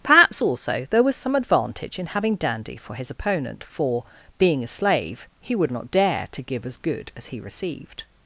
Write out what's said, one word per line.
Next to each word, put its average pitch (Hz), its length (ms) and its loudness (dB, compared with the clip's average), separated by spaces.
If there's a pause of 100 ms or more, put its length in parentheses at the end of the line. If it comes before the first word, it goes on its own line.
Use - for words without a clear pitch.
Perhaps - 380 6
also 127 480 -2
there 226 140 6
was 269 120 2
some 269 200 -2
advantage 135 640 0
in 180 80 -4
having 214 280 0
Dandy 117 400 -4
for - 200 -12
his 123 140 -4
opponent, 139 540 -4
for, 123 400 -2 (340)
being 156 260 4
a 113 40 -4
slave, 123 600 0 (120)
he - 160 -4
would 165 160 2
not 120 200 -6
dare 170 400 2
to - 100 -6
give 123 240 -6
as 127 120 -4
good - 380 -4
as 117 120 -6
he 120 120 -8
received. - 640 -4 (220)